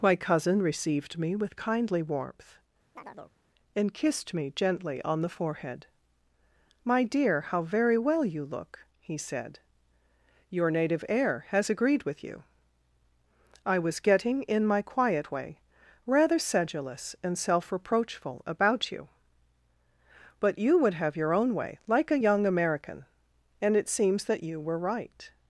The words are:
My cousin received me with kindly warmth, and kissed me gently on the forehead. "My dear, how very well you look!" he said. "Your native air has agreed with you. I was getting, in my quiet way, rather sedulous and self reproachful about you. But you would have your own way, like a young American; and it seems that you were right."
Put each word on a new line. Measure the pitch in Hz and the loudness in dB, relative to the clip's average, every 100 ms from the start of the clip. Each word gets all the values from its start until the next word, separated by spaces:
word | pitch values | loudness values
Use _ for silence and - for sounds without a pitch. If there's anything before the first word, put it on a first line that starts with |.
My | 196 | 4
cousin | 185 - 165 180 202 | 2 2 2 2 2
received | 180 - 165 147 - 170 | 0 -2 -2 -2 -4 -6
me | 160 | -4
with | 208 208 | -4 -6
kindly | - - 226 233 175 | -6 -4 -2 0 -2
warmth, | 160 143 131 - - - _ _ _ - - - - _ _ _ _ 208 | -2 -4 -6 -14 -20 -20 _ _ _ -18 -18 -18 -20 _ _ _ _ -2
and | 208 | -2
kissed | - 311 - - | 0 -2 -2 -6
me | 170 139 - | -6 -6 -2
gently | 190 180 175 127 | -2 0 -4 -6
on | - 156 | -2 -2
the | 165 | -2
forehead. | - 165 143 143 127 - _ _ _ _ _ _ _ _ _ | -4 -6 -6 -10 -12 -16 _ _ _ _ _ _ _ _ _
"My | 240 247 | 0 2
dear, | 240 277 262 147 | 2 2 2 2
how | - 180 | 0 -2
very | 165 208 233 226 | 0 2 4 4
well | 254 320 | 2 2
you | 247 156 143 | 0 -2 -6
look!" | 143 - - - _ | -8 -10 -18 -20 _
he | - 151 | -8 -8
said. | - 131 117 - _ _ _ _ _ _ _ _ _ | -6 -6 -8 -16 _ _ _ _ _ _ _ _ _
"Your | 180 170 | -2 0
native | 160 165 165 - | 2 0 0 0
air | 226 254 123 - | 0 0 -2 0
has | 196 208 | 0 0
agreed | 208 247 294 | 0 2 2
with | - 143 | -2 -6
you. | - - - _ _ _ _ _ _ _ _ _ _ - - | -12 -14 -18 _ _ _ _ _ _ _ _ _ _ -8 -2
I | 185 | 0
was | 165 156 | 0 0
getting, | - 190 240 269 | 4 4 4 -2
in | - 214 | 0 2
my | 214 202 | 2 2
quiet | 202 - 247 160 151 | 0 0 2 0 -2
way, | 139 143 156 _ _ - _ - | -8 -8 -14 _ _ -20 _ 0
rather | 277 320 330 | 4 4 2
sedulous | - 196 170 156 135 127 - - | 2 0 0 -4 -8 -10 -14 -8
and | 180 175 | -4 -2
self | - 175 - | 2 0 0
reproachful | 185 - 226 233 - 139 131 - | -8 0 -2 -2 -8 -10 -10 -10
about | 165 202 254 - | 2 2 2 -4
you. | - 143 _ _ _ _ _ _ _ _ _ _ - - _ | -8 -14 _ _ _ _ _ _ _ _ _ _ -20 -20 _
But | 208 - | 0 2
you | 226 349 | 4 6
would | 240 | 4
have | 165 156 156 | 2 -2 0
your | 156 | 2
own | 180 254 | 2 2
way, | 185 - - - | 0 -4 -10 0
like | 240 311 | 2 4
a | 294 | 2
young | 214 208 202 | 4 4 4
American; | 175 170 147 - 82 - _ _ _ _ _ | 2 2 0 -6 -16 -18 _ _ _ _ _
and | 208 214 | 2 2
it | - | 0
seems | - 196 202 - | 0 2 2 -2
that | 220 | -4
you | 160 160 | -4 -6
were | 151 165 | -4 -2
right." | 180 233 147 _ - _ | -2 -4 -8 _ -20 _